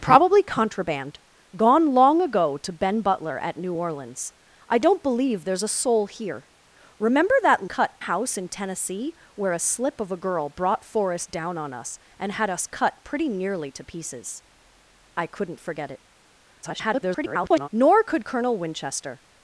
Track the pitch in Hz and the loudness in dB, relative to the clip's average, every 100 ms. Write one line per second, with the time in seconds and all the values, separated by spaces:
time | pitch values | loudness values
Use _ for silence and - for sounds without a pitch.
0 | - 262 349 403 - - 220 - 175 143 | 8 6 8 6 4 0 -2 -2 -4 -4
1 | 135 - _ _ _ 180 226 294 320 254 | -6 -12 _ _ _ 2 6 6 6 6
2 | 262 330 359 214 160 143 - 165 190 220 | 6 6 2 2 2 0 -8 -4 -2 0
3 | 196 190 156 135 170 156 180 165 170 147 | 0 0 -2 -6 -6 -6 -6 -4 -4 -6
4 | 120 131 - _ _ _ - 185 311 381 | -10 -12 -14 _ _ _ -2 2 4 2
5 | 285 240 269 202 170 185 208 - 269 226 | 0 0 0 -2 -2 -4 -2 -2 0 0
6 | 202 - 208 123 - _ _ _ - _ | 0 -8 -10 -10 -14 _ _ _ -20 _
7 | 220 269 381 539 359 247 185 - 220 _ | 2 2 4 4 4 2 0 -2 -2 _
8 | - 180 254 - 180 - 190 185 - 190 | -4 -4 -2 -6 -8 -8 -8 -6 -6 -6
9 | 277 - - - 196 170 - - 247 - | -8 -10 -20 -4 -2 0 -2 -2 -2 -4
10 | 190 185 185 175 147 160 180 214 - 220 | -6 -4 -2 -2 -4 -2 -2 -2 -2 -2
11 | 190 175 - 175 165 170 147 123 - - | 0 -4 -6 -6 -6 -6 -8 -10 -12 -14
12 | - - 196 196 214 175 - - 226 - | -20 -10 -8 -2 -2 -2 -6 -2 -2 -2
13 | - 294 320 190 190 190 143 - - 170 | -10 -4 -2 -2 -4 -4 -6 -12 -14 -12
14 | 156 123 101 - _ _ _ _ _ _ | -12 -12 -12 -14 _ _ _ _ _ _
15 | _ - 170 - 185 156 - 156 139 - | _ -6 -6 -6 -8 -8 -10 -8 -10 -12
16 | _ _ _ _ _ _ - - 220 247 | _ _ _ _ _ _ -12 -6 -2 0
17 | 185 180 285 175 180 - 139 220 277 415 | -2 -4 -2 -2 2 2 2 4 6 6
18 | 427 320 - 247 247 220 165 156 143 - | 4 -2 -2 -2 0 -2 -4 -6 -8 -8
19 | 143 123 _ _ | -10 -14 _ _